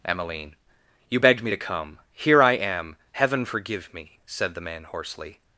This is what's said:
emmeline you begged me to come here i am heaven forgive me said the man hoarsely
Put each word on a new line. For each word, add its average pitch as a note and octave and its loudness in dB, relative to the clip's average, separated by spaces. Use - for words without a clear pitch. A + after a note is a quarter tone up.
emmeline E2+ -6
you B2 -2
begged B2 6
me A#2 -2
to G2+ 0
come D#2 -8
here D3+ 6
i B2+ 6
am F2 -4
heaven C3 0
forgive G#2 -8
me D#2+ -16
said F2+ -4
the E2+ -10
man E2 -10
hoarsely D#2+ -12